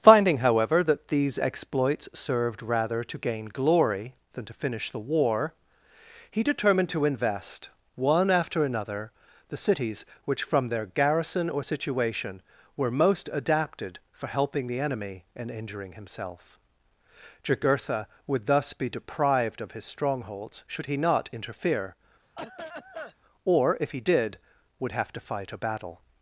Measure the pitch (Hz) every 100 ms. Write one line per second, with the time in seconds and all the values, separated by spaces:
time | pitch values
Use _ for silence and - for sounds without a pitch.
0 | - 220 196 139 123 113 110 170 165 143
1 | - 147 143 123 135 - - 135 131 151
2 | - - - 123 120 107 113 117 113 117
3 | 120 - 123 113 110 135 135 175 131 98
4 | 117 - _ - 107 - 139 113 - 113
5 | 110 156 127 110 151 _ _ _ _ -
6 | - - - 214 226 285 208 185 180 165
7 | 147 127 117 101 - - - _ _ -
8 | 131 160 190 180 165 170 143 117 104 101
9 | 107 _ _ _ _ 139 - 175 117 104
10 | - - - 135 - 147 127 117 104 -
11 | 143 160 160 185 170 143 131 151 - 123
12 | 117 110 113 95 _ - _ - 127 127
13 | 175 196 - 139 123 156 151 - 98 87
14 | _ _ 120 139 139 147 123 120 147 117
15 | 101 92 _ - 120 113 110 101 95 98
16 | 98 - 95 87 - _ _ _ _ _
17 | _ - - - - 139 143 139 - 117
18 | - _ - 135 104 143 - - 127 113
19 | - - 143 131 117 - 107 113 - -
20 | 147 131 107 101 110 - - - 143 143
21 | 165 135 - 117 - - 180 127 95 -
22 | _ _ _ - - 762 - 320 - 320
23 | 285 _ _ _ - 170 131 185 156 135
24 | 117 160 110 101 _ _ _ _ 127 113
25 | 107 - - 107 98 101 113 110 90 90
26 | _ _